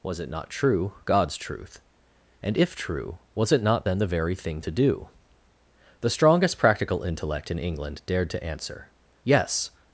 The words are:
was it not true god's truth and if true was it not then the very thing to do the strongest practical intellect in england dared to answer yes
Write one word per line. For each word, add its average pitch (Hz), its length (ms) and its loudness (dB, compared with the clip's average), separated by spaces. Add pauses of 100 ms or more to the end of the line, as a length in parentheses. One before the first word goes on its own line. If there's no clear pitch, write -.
was 90 160 -6
it 78 100 -8
not 78 200 -8
true 101 440 0 (120)
god's 92 300 2
truth - 460 -12 (600)
and - 160 -2
if - 180 2
true - 440 -8 (160)
was 107 160 2
it 131 100 4
not 107 240 2
then 95 140 0
the 104 100 2
very 87 280 0
thing 78 260 -6
to 82 100 -6
do 113 380 0 (920)
the 117 80 0
strongest 170 480 4
practical 104 460 2
intellect 78 460 -4
in 85 100 -4
england 73 460 -6
dared 92 260 0
to - 120 -6
answer - 480 -10 (320)
yes - 480 0 (220)